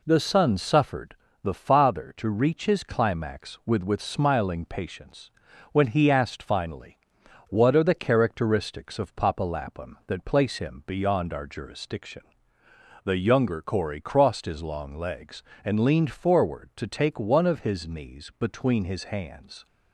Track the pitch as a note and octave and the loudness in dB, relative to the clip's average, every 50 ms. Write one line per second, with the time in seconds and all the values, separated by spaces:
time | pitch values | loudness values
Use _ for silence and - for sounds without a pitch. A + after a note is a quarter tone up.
0 | _ D3+ D#3+ D3+ - - - G3 F3+ C3+ G2+ F#2 - - - D3+ C3 - - C#2+ | _ 2 2 2 2 2 2 4 4 4 2 0 0 2 2 2 2 2 -6 -10
1 | A1+ - - _ _ _ _ _ - G2+ F2+ - _ - C3+ C#3+ C#3+ B2+ G2 - | -10 -12 -20 _ _ _ _ _ -4 -4 -4 -4 _ 4 4 6 6 4 2 0
2 | - - - - - A2 G#2 G2+ C3 D#3+ E3 - - - G#3 F#3+ - - - - | -10 -12 -10 -4 -4 -2 0 0 0 0 0 -2 0 0 0 0 0 -6 -2 0
3 | A#2+ G#2 F2+ D#2+ D#2 C#2+ C2+ D#2 - - - _ _ - A#2 G#2 F2+ F#2+ G#2 G2 | 0 0 0 -2 -6 -8 -12 -14 -16 -18 -20 _ _ 0 0 0 2 0 -2 -2
4 | - - - - D3 C#3+ C#3 A#2+ G2+ F#2 E2+ E2+ E2 _ - - F2+ E2 - - | -2 -8 -2 0 2 4 4 2 2 0 -2 -4 -6 _ -8 -8 -8 -8 -12 -18
5 | - - - - - _ _ _ _ _ - - - _ _ D3 D3 A#2+ G#2+ D3+ | -20 -20 -20 -20 -20 _ _ _ _ _ -20 -20 -20 _ _ 2 2 4 4 4
6 | D3 C#3+ C#3 C3 B2 - - - - - G#2+ F#2+ E2+ E2 D2+ C2+ - - _ _ | 4 6 6 4 2 0 -4 -16 -2 -2 -2 0 0 -4 -8 -12 -16 -20 _ _
7 | _ _ _ _ _ - - - _ _ F2+ G#2+ A#2+ B2+ C3 D#3 D#3+ F3 E3+ _ | _ _ _ _ _ -20 -20 -20 _ _ 2 4 4 6 6 4 4 4 0 _
8 | - - A#2+ A2+ A2+ A2 _ - A#2+ A2 G#2+ G#2 - - - - E2 - - - | 0 2 4 4 4 2 _ -2 0 2 2 0 0 -4 -12 -14 -16 -12 -8 -8
9 | G2+ - _ - A2+ G2+ F#2 - G2 F2 E2+ D#2 C2+ - _ - - - - _ | -8 -8 _ 0 0 0 0 0 -4 -4 -4 -6 -8 -10 _ -14 -16 -16 -18 _
10 | _ - G2+ F2+ _ - - C#3+ C#3+ A#2+ - - F#2+ C#2 B1+ C2 - - F#2+ F#2+ | _ -8 -8 -6 _ 0 2 2 2 0 -2 -8 -8 -10 -10 -14 -10 -8 -6 -2
11 | F#2+ G2 G2+ F#2 E2+ E2 D#2 D2 D2 D2 - - C#2+ - - - - _ - G2+ | 0 0 0 0 -2 -4 -6 -8 -10 -10 -12 -14 -14 -12 -14 -16 -12 _ -10 -10
12 | - - - - _ _ _ _ _ _ _ _ _ _ - _ - - - - | -10 -14 -18 -18 _ _ _ _ _ _ _ _ _ _ -20 _ -20 -20 -20 -8
13 | _ G2 F#2+ F#2 F2+ G#2+ B2 C#3 B2+ G2 E2+ D#2+ - - G#2+ G2+ E2 D2+ D2 D#2 | _ -2 -2 2 4 4 4 4 4 0 -2 -8 -6 -4 -2 -2 -2 -2 -6 -10
14 | _ - - C#3 C#3+ B2+ G#2+ - - F#2 D#2+ D2+ E2 D#2 D2+ D2 D2 C#2 C#2+ D2+ | _ 0 4 4 4 4 2 -2 -8 -8 -8 -6 -8 -8 -8 -8 -8 -10 -10 -8
15 | E2+ F2+ D#2 C2 - - - - _ _ - - - G#2 G2+ G#2+ A2+ C3+ D#3 E3 | -8 -8 -8 -8 -12 -18 -20 -20 _ _ -20 -10 -4 -2 0 2 2 4 4 2
16 | E3 B2+ - - - F3 F3+ D#3+ A#2 E2 C#2 - - _ _ - A#2 G2+ - - | 2 0 -4 -4 0 2 4 4 2 0 -4 -12 -16 _ _ -10 -10 -10 -4 -2
17 | D3 D#3 - - G#2+ G2+ C3 D#3 F3+ F3+ E3 B2 - A2+ G2+ F2 D#2+ E2 E2 D#2 | -2 -2 -2 -4 -2 2 2 2 2 2 -2 -2 -2 -4 -4 -4 -6 -10 -10 -10
18 | C#2+ B1 B1+ C#2 - - _ _ A#2+ A2 - - - B2+ B2 A2+ F#2 F2 F#2+ E2+ | -12 -14 -16 -18 -20 -20 _ _ -6 -6 -6 -2 0 0 2 2 0 -2 -6 -8
19 | - - A2 G2+ F2+ C#2 C2 - - - - - - _ _ _ _ _ | -8 -8 -8 -8 -8 -10 -14 -18 -20 -20 -20 -20 -20 _ _ _ _ _